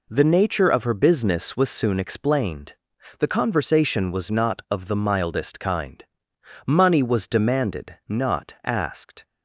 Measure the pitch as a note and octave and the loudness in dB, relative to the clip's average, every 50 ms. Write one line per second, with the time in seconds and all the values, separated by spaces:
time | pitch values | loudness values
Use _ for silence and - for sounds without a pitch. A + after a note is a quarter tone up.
0 | _ _ G#2+ B2+ D3 D#3 E3 F3+ G#3 G#3+ - - F#3+ E3+ - B2+ - A#2+ A2 G2 | _ _ 2 4 4 4 6 4 4 2 2 2 4 4 2 2 0 -2 0 2
1 | B2 D#3+ F3 C3+ A2+ G2+ F2 E2 - - - - C3+ - - - - G#2+ F#2+ F#2+ | 4 4 4 4 2 0 0 0 -2 -6 -2 -2 -2 -2 0 -2 0 0 0 0
2 | F#2 - - - - C#3 D3+ C#3+ A#2+ F#2 D#2 D2 D2 - - _ _ _ _ _ | -2 -4 -8 -4 -2 0 0 0 0 -4 -6 -8 -12 -16 -20 _ _ _ _ _
3 | - - - _ D3+ C#3+ - G#3 B3 A#3 F3 D#3+ C3+ - D#3+ D#3 D#3 - - G#2+ | -20 -20 -4 _ -2 -2 0 -2 -2 0 0 0 0 2 2 2 2 2 0 -2
4 | F#2+ F2+ E2+ F#2+ F2 - G#2+ A2 A2+ A#2 F#2+ - _ _ G#2 F#2+ F#2 F2+ G#2+ G#2 | -2 0 -2 -4 -2 -2 0 0 0 0 -2 -6 _ _ -6 -6 -2 -4 -2 -2
5 | G#2 G#2 G2+ F#2+ F2 E2+ D#2+ E2 - - - - - G2 F2+ E2 D2+ C2+ - - | 0 0 0 0 -2 -2 -2 -4 -6 -6 -12 -6 -4 -4 -4 -4 -6 -8 -14 -20
6 | - _ _ _ _ _ _ _ _ - - - - - C#3+ E3+ F#3 F3+ F3 D3+ | -20 _ _ _ _ _ _ _ _ -20 -20 -10 -4 0 2 4 4 4 4 2
7 | B2+ A#2 B2 A2+ - - - A2 G#2+ A2+ B2+ C3+ B2+ G2+ - D2+ - - - _ | 2 2 0 0 0 0 0 2 2 2 0 0 -2 -2 -4 -6 -12 -12 -20 _
8 | _ - G#2 A#2 C3+ B2 F#2 C#2 - - - _ - - A#2+ G#2+ E2+ C#2+ - - | _ -6 -4 -2 -2 -2 -2 -4 -6 -12 -20 _ -6 -4 -2 -2 -4 -4 -6 -12
9 | - - - - - _ _ _ | -14 -14 -14 -20 -20 _ _ _